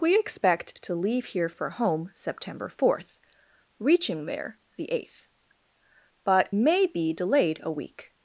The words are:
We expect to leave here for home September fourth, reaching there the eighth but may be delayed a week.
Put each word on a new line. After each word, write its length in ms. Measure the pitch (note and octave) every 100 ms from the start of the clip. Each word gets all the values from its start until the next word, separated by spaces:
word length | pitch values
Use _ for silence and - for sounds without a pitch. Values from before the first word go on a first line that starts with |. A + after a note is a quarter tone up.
We 160 | D#4+ G4+
expect 640 | - - F#3+ E3+ - -
to 120 | -
leave 320 | E3+ G3 B3 -
here 200 | F#3 E3
for 220 | - D#3
home 400 | F3 A3+ D#3+ F3
September 540 | - - - - - -
fourth, 500 | - B3+ - - _ _ _ _ _ _ _
reaching 480 | A#3 E4+ - D#3+
there 320 | D3+ - - A3 _
the 160 | - D#3
eighth 360 | E3 - - _ _ _ _ _ _ _ _ _ _
but 280 | - F#3+ -
may 360 | G3+ C4 F#4 F#4
be 260 | F3 D#3+
delayed 460 | D#3+ F3+ C#4 E3+ D#3
a 100 | -
week. 420 | D3+ - - - _